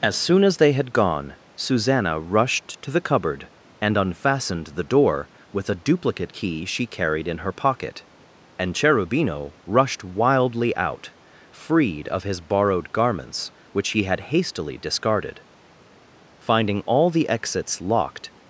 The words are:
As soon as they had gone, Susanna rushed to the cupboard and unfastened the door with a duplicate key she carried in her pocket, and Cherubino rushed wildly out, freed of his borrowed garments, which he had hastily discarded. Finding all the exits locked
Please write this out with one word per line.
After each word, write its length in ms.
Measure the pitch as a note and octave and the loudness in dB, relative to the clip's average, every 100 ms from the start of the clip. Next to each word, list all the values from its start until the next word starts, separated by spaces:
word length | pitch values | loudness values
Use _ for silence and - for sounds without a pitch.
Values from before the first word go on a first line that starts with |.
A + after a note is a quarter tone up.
As 120 | A2 | 0
soon 280 | - - F#3 | 0 2 4
as 140 | G3 F3+ | 4 6
they 140 | D3 | 4
had 220 | C3+ C3 | 4 0
gone, 420 | A#2+ F#2+ D2+ C#2+ - - | 2 4 2 -6 -14 -20
Susanna 640 | - - B2+ A2 C3+ F2+ D#2 | -10 0 2 4 2 2 -2
rushed 640 | E2 G#2 C3 - - - | 2 2 2 0 -6 -14
to 80 | - | -4
the 120 | D#3 | -4
cupboard 480 | - C#3 E2 C#2 - - - - | 0 0 0 -6 -10 -20 -20 -4
and 180 | G#2+ G#2 | 0 2
unfastened 680 | F#2+ E2+ C#3 C3+ - F2 D#2 | 0 0 -2 0 -4 -6 -6
the 160 | D2 | -8
door 460 | D#2+ C3 B2 C#2+ C#2+ - - | 2 4 4 2 -6 -18 -8
with 160 | G2 G2 | -6 -4
a 60 | |
duplicate 640 | F#2 C3 F3+ B2+ - F2 | -4 0 0 0 -4 -8
key 340 | - G2 D#2+ F2+ | -6 -6 -4 -6
she 200 | - B2 | -6 -6
carried 400 | - E2+ D#2 D#2+ | -2 -2 0 -2
in 120 | E2 | -4
her 140 | F#2 | -6
pocket, 520 | - C#3 B2+ C#2 - - - - - - - | -2 -2 -2 -8 -12 -20 -20 -20 -20 -18 -6
and 180 | F#2 E2+ | -4 0
Cherubino 800 | D3+ C3 F2 C3+ C3+ D2 C#2+ - | 2 2 0 -2 -2 -4 -10 -12
rushed 400 | - A2+ C3+ - | 0 2 2 -4
wildly 720 | F#2+ F#2 A#2+ C3+ B2+ A#2 A#2+ - | -8 0 2 4 2 0 -2 0
out, 380 | F2 B1 - - - - - | -2 -4 -14 -20 -20 -20 -20
freed 580 | - - D#3+ B2 D2+ - | -20 0 2 2 -2 -4
of 160 | F#2+ | -4
his 180 | G2+ F2+ | -4 -6
borrowed 500 | E2+ G2+ G2+ F2+ D#2 | 0 2 4 2 -2
garments, 600 | - A#2+ F#2 A#1+ - - - - | 0 0 0 -6 -10 -10 -14 -6
which 180 | G2 - | -4 0
he 140 | A2 | 0
had 280 | F#2+ F2+ - | 0 -2 0
hastily 440 | D#3 F3+ - D2+ B1+ | -2 -2 -6 -8 -8
discarded. 680 | D#2 - A2+ G#2+ C#2+ - - - - - - - - - - - | -6 -2 0 0 -2 -14 -20 -20 -20 -20 -20 -20 -20 -20 -20 -10
Finding 440 | - A2+ G#2 G2+ | 2 2 2 -2
all 280 | - B2 F3 | 0 2 4
the 180 | E3 - | 2 0
exits 500 | A2+ - F2+ - - | -2 -2 -4 -4 -6
locked 520 | F2 A2+ D2 - - - | 0 0 0 -6 -18 -20